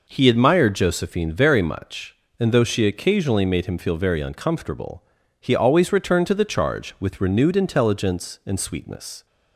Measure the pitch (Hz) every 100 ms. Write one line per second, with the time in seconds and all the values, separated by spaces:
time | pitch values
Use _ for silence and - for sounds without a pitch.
0 | _ - 127 117 131 180 117 95 90 -
1 | 90 90 80 82 147 127 82 50 - -
2 | - _ _ _ 117 120 117 - 104 -
3 | 180 208 147 107 92 90 87 85 - 80
4 | 92 82 69 69 160 165 - 65 - -
5 | _ _ _ _ - 123 120 165 180 196
6 | - 180 175 196 208 - 71 53 - -
7 | 95 - 92 101 151 196 185 147 113 101
8 | 98 90 - - - 95 - 78 - -
9 | - - _ _ _